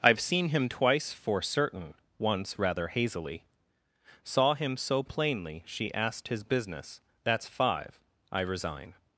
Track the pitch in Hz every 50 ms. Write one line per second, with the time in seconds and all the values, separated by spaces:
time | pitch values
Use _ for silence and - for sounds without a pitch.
0 | - 120 113 - - - 175 180 180 165 143 147 127 120 - - 135 123 135 151
1 | - - - - - 117 104 95 - - - 147 147 - - 92 85 78 - _
2 | _ _ _ _ 110 107 107 95 95 - - - 101 92 87 87 85 85 - 123
3 | 120 113 - 87 80 71 82 82 _ _ _ _ _ _ _ _ _ _ _ _
4 | _ - - - _ - - 139 131 139 151 139 151 135 131 123 - - 135 135
5 | 135 - - - 156 151 135 104 85 80 78 82 - - - - 113 95 - 101
6 | 110 113 - - _ - 123 107 101 - 131 127 110 95 82 69 - - - -
7 | _ _ _ _ _ 117 113 113 - - - - 131 120 92 73 - - - _
8 | _ _ _ _ _ _ - 95 92 90 92 87 - 85 76 69 76 92 95 _
9 | _ _ _